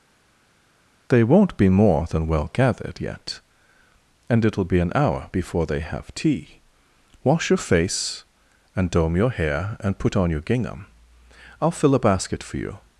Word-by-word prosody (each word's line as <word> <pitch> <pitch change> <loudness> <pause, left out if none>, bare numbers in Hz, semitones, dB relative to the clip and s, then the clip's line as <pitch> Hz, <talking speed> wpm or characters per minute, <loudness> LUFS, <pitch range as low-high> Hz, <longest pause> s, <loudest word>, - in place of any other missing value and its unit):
They 120 -2 +6
won't 185 - +5
be 100 -3 +4
more 95 -2 +5
than 80 -2 -3
well 80 -2 -1
gathered - - -1
yet - - -8 0.9
and 115 -1 +3
it'll 100 -3 +1
be 90 +1 +2
an 85 0 -1
hour - - 0
before 80 -2 -3
they 75 - -2
have 75 - -9
tea. - - -2 0.6
Wash 165 - +2
your 185 0 +3
face 90 0 0 0.5
and 90 -2 -1
dome 85 0 +1
your 100 +7 +3
hair 90 - -3
and 95 -2 -4
put - - -1
on 90 -4 +2
your 75 - -3
gingham. 115 +8 -4 0.7
I'll 155 - +3
fill 150 -4 +2
a 130 - +4
basket 95 -4 0
for - - -10
you. - - -9
95 Hz, 160 wpm, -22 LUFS, 85-115 Hz, 0.9 s, They